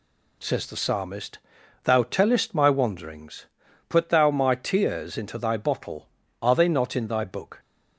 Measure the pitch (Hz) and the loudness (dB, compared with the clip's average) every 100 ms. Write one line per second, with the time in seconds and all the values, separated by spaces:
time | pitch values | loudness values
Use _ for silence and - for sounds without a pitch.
0 | _ _ _ _ - 120 - 107 - 104 | _ _ _ _ -4 -4 -4 -8 -4 -2
1 | 92 101 - - _ _ _ _ - 127 | -4 -10 -12 -18 _ _ _ _ 2 2
2 | 117 - 208 233 - 156 143 135 120 87 | 2 2 2 2 0 2 4 4 0 -2
3 | 80 78 78 - - _ _ _ _ 165 | -10 -12 -16 -18 -20 _ _ _ _ 0
4 | - 165 151 143 131 127 - 196 175 85 | 2 4 4 4 2 0 0 0 0 -2
5 | 80 - 104 117 113 113 147 135 - 76 | -6 -8 -8 -4 -2 -2 -2 -4 -6 -12
6 | _ _ _ _ 120 131 175 151 123 131 | _ _ _ _ 2 4 4 2 0 -2
7 | 110 110 101 98 - - _ _ _ | -2 -4 -4 -8 -12 -20 _ _ _